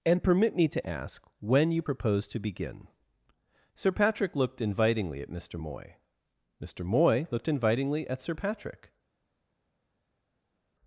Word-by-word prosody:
"And 175 +2 +3
permit 190 +5 +4
me 170 -3 +5
to - - -4
ask - - -7 0.2
when 135 +9 +4
you 165 0 0
propose 115 -9 -1
to 115 - -5
begin?" 105 -3 -7 0.9
Sir 190 - +1
Patrick 205 -2 +2
looked 130 -2 -1
invitingly 105 -8 +1
at - - -10
Mister 85 0 -9
Moy. 80 -3 -10 0.6
Mister 90 - -9
Moy 125 - +4
looked 120 +4 -3
invitingly 135 +3 +1
at 130 +1 -5
Sir 165 +5 -4
Patrick. 205 +4 -7
130 Hz, 130 wpm, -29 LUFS, 110-165 Hz, 0.9 s, me